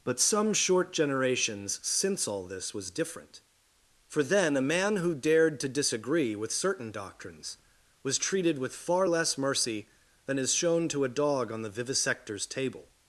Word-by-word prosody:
But - - -3
some 215 -1 +4
short 185 -2 +3
generations 125 - 0
since 195 -1 +1
all 100 -3 -6
this 95 -1 -7
was 100 -4 -8
different, - - -8 0.7
for 150 - 0
then 175 -2 +3
a 135 - +2
man 185 +10 +2
who 175 -2 0
dared 160 +2 +3
to 140 - -3
disagree 135 -2 0
with 110 +2 -6
certain 155 - -1
doctrines 100 -4 -12 0.4
was 135 -1 +1
treated 170 -2 0
with 130 -1 -5
far 180 +2 0
less 165 -3 +2
mercy 120 -6 0 0.4
than 135 - -3
is 130 -1 +2
shown 165 +2 +2
to 140 -2 0
a - - -1
dog 135 -3 -1
on 110 0 -7
the 110 - -7
vivisector's 115 -3 -2
table. 130 -1 -6
135 Hz, 165 wpm, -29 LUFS, 115-170 Hz, 0.7 s, some